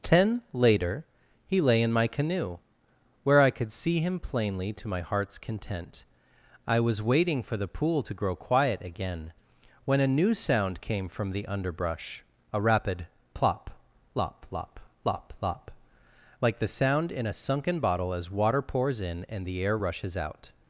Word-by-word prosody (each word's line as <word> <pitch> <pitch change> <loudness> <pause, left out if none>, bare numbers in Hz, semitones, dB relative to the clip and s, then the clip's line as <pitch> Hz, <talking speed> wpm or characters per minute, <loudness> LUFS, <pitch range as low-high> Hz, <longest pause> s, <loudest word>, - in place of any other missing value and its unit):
Ten 205 +8 +6
later 110 - +3 0.4
he 190 -1 +2
lay 120 -6 +6
in 115 0 +2
my 115 0 +4
canoe, 150 - -2 0.7
where 145 +1 +8
I 135 -2 +7
could 120 -2 -5
see 165 +9 +2
him 180 +2 -1
plainly 105 - -3
to 105 - -11
my 90 -3 -3
heart's 100 +1 -2
content. 100 -5 -7 0.6
I 115 0 +4
was 115 -2 +1
waiting 140 +3 +3
for 110 - -4
the 100 -1 -3
pool 150 - 0
to 105 - -8
grow 95 -2 -2
quiet 125 - +2
again, 85 -2 -7 0.5
when 135 0 +3
a 135 - +4
new 165 +12 +4
sound 95 - +1
came 100 -4 -3
from 95 +2 -5
the 100 +1 -4
underbrush, 90 -4 -5 0.3
a 105 - 0
rapid 105 -6 +2 0.3
plop, - - 0 0.5
lop, - - -3
lop, - - -8 0.3
lop, - - -2
lop, - - -4 0.7
like - - +2
the - - 0
sound 145 +5 +2
in 125 -4 -4
a 105 - -2
sunken 145 +6 0
bottle 90 - 0
as 90 0 -6
water 110 +7 +3
pours 130 -3 -1
in 90 0 -6
and 100 -4 -7
the 90 0 -4
air 105 +2 +2
rushes 95 -2 -3
out. - - -7
110 Hz, 170 wpm, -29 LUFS, 95-135 Hz, 0.7 s, where